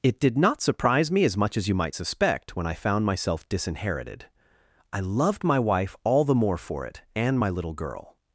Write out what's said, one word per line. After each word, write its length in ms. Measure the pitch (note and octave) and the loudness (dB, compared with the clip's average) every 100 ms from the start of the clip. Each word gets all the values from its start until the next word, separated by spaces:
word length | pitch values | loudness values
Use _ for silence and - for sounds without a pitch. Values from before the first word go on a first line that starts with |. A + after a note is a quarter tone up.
It 160 | C3 - | 2 2
did 160 | C#3 | 2
not 260 | A#2+ F#3+ G3 | 4 2 2
surprise 500 | - - A#2+ C3 D#3 | -2 2 2 2 2
me 120 | F#3+ | 2
as 120 | D#3 F#2+ | 2 2
much 180 | G#2 | 0
as 120 | A#2 F#2+ | 0 0
you 80 | |
might 200 | F#2+ E2 | 0 0
suspect 640 | - F2 - G3 C2+ - | -4 -10 0 0 0 -4
when 120 | - E2 | -6 -4
I 80 | |
found 320 | E2+ G#2+ G2+ G#2+ | -2 0 0 0
myself 420 | F#2 - E2 - | 0 -2 -4 -4
disinherited. 760 | F#2+ - D#2 G#2 C#2+ A#1+ - - _ _ _ _ _ _ | -4 -4 -4 -6 -6 -8 -14 -18 _ _ _ _ _ _
I 60 | G2 | -6
loved 440 | F#2+ G#2+ E3+ G#3 | -2 0 0 0
my 140 | F3 C#3 | 0 0
wife 380 | A2 F#2 G2 - | 2 0 -2 -4
all 200 | A2+ C3+ | 2 2
the 120 | C#3+ | 4
more 220 | B2+ G#2+ F2 | 2 2 0
for 280 | - D2 | -6 -8
it, 160 | B1 - _ | -8 -12 _
and 240 | G#2+ B2 C3 | -4 0 0
my 100 | G#2 | 0
little 260 | F2+ E2 | -2 -6
girl. 420 | D#2 D2+ G1+ G1+ _ _ | -6 -8 -8 -14 _ _